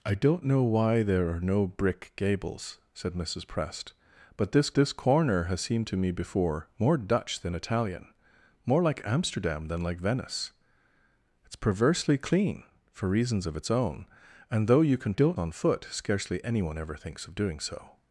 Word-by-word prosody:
"I 105 -2 0
don't 145 - +3
know 135 -1 +4
why 110 -1 +4
there 90 -4 +2
are 85 0 -4
no 95 +3 +2
brick 95 0 -3
gables," 100 -1 -3
said 90 -1 -7
Missus 85 -4 -5
Prest, - - -7 0.4
"but - - -2
this 145 -1 +4
this 140 -1 +4
corner 130 - +3
has 90 +1 -3
seemed 115 -2 -1
to 95 - -2
me 95 -1 +1
before 85 -3 -2
more - - +4
Dutch - - -1
than 85 - -4
Italian, 105 +1 -3 0.5
more 170 +2 +4
like 155 -3 0
Amsterdam 85 - -1
than 85 +1 -4
like 85 0 -4
Venice. 105 +8 -2 0.9
It's - - -15
perversely 135 - +3
clean, 180 +6 +1 0.3
for 95 - -4
reasons 105 -2 +1
of 80 -1 -5
its 80 +7 -6
own; 125 +2 0 0.4
and 110 0 0
though 125 +5 +8
you 140 -5 +5
can 110 -6 -3
don't 145 - +3
on 85 - -2
foot - - 0
scarcely 100 -4 -3
anyone 100 -10 -2
ever 75 -1 -8
thinks - - -11
of - - -18
doing 100 -7 -2
so. - - -8
100 Hz, 175 wpm, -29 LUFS, 90-125 Hz, 0.9 s, though